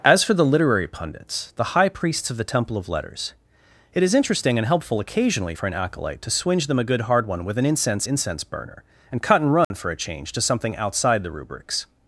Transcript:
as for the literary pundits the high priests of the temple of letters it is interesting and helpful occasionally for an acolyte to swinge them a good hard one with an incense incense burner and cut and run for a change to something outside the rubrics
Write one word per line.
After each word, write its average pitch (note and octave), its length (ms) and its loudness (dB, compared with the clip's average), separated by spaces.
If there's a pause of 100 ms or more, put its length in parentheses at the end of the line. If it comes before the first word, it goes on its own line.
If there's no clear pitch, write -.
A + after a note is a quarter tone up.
as D#3+ 200 8
for A3+ 100 2
the E3+ 120 6
literary C3+ 420 4
pundits - 680 -10
the - 180 -2
high F#3 140 4
priests - 420 -4
of A#2+ 60 -6
the A2+ 60 -4
temple A#2 320 -2
of F#2+ 140 -4
letters - 460 -6 (580)
it F#3 80 2
is F#3 140 4
interesting F#3+ 420 2
and A2 80 2
helpful C#3+ 340 0
occasionally G#2+ 540 -2
for E2 160 -4
an F#2 60 -2
acolyte D#2+ 480 -6
to A2 100 -8
swinge F3+ 360 0
them C#3 120 2
a A#2+ 60 0
good A#2+ 160 0
hard A#2 260 2
one F2 160 -4
with G#2 140 -2
an B2+ 80 2
incense C3+ 420 0
incense G#2+ 400 -4
burner - 400 -12 (280)
and B2 100 -4
cut G3+ 180 4
and D3 140 4
run E3 220 2
for F2 160 -4
a D#2+ 40 -4
change D2+ 360 -10
to A#2+ 100 -4
something A#2 340 -2
outside G#2+ 460 0
the F2 80 -6
rubrics C2+ 560 -10 (220)